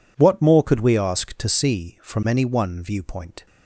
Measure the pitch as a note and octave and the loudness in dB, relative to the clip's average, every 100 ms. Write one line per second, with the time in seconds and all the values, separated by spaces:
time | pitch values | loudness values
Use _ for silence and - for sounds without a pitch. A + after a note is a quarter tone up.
0 | _ - E3 G#3 D#3 D#3+ - A#2+ A#2+ A2 | _ 2 2 4 4 4 4 0 2 2
1 | F#2+ F2+ - - G#2+ - C#3+ G#2 E2+ _ | 0 -4 -8 -8 -6 -2 -2 -4 -8 _
2 | - A2 G#2+ B2+ B2+ B2 F#2+ F2 F2 G2+ | -8 -4 -2 0 0 -2 -4 -6 -6 -8
3 | - F#2 E2+ - _ _ | -6 -12 -14 -20 _ _